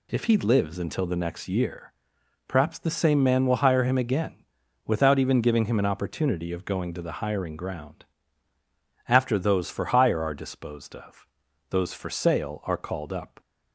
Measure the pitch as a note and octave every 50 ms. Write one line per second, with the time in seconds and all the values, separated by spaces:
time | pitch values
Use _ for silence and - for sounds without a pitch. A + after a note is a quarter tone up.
0 | _ _ - C#3 - - A3 - - G#2 B2 C3+ F2 D2+ D#2+ F2 F2 D#2 - -
1 | F#2 E2+ F2+ F2 F2 E2+ - - - - F#2 A2+ B2+ E2+ - - - - _ _
2 | _ _ _ _ _ _ _ _ _ - - C3 C#3+ E3 - - _ E3 - -
3 | - D#3 D3+ C#3+ C3+ C3 B2+ B2+ C3 B2+ B2+ B2 C#3 C3+ C3 B2+ B2 C3 C3 C3
4 | B2 A#2+ B2+ D#3 D#3 - - _ _ _ _ _ _ _ _ _ _ - A2 G#2+
5 | C#3 C3+ C#3 C3+ C3+ B2+ C3+ B2 A2+ A#2+ A2+ A#2 A2 G#2+ A#2+ G#2 G2+ G2+ G2 -
6 | G2+ F#2 - - D#3 C#3+ G2+ D#2+ E2+ E2+ E2+ F2 - - G2 F#2 F2+ F2 E2+ F2
7 | E2+ E2+ E2+ - A2 G#2+ G#2+ G2 F2+ E2 D#2 D#2+ F2 F#2+ F#2 E2 D#2 D2 D2+ _
8 | - _ _ _ _ _ _ _ _ _ _ _ _ _ _ _ _ _ _ _
9 | _ - A#2+ C3 - - A#2 G2 F2+ G#2 G2+ F#2 F2 - - - F#2 - - B2+
10 | C3 A#2+ F#2 D#2+ D#2+ D#2 D2+ C#2+ C#2+ - - _ - D2+ D2 C#2+ - - - -
11 | - - _ - _ _ _ _ _ _ _ _ _ _ - F#2 F#2 E2+ - -
12 | - D#2+ - - - E3+ D#3 G#2+ D2+ C#2+ D2+ D#2+ - - F2+ - - - F2+ D#2
13 | D2+ D2+ F#2 F2+ E2+ _ _ - _ _ _ _ _ _